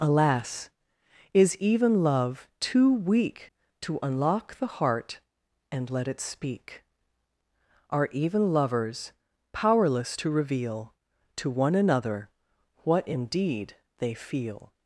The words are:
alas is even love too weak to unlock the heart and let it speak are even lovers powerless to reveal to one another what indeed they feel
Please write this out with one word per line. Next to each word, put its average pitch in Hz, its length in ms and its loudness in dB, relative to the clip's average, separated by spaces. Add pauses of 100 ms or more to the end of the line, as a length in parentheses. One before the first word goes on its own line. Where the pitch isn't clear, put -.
alas 147 680 0 (600)
is 190 260 6
even 220 460 2
love 131 460 0 (100)
too 262 320 4
weak 220 600 -2 (300)
to - 200 -6
unlock 139 560 -2
the - 200 -6
heart 120 420 -2 (520)
and 127 200 -6
let 127 160 -2
it 131 120 -6
speak - 640 -10 (1040)
are 147 240 0
even 170 400 0
lovers 123 580 -2 (400)
powerless 185 680 2
to - 120 -4
reveal 123 640 -4 (440)
to - 120 -6
one 131 260 2
another 127 540 0 (560)
what 160 240 2
indeed 127 640 -4 (220)
they 120 160 -4
feel 113 580 -8 (140)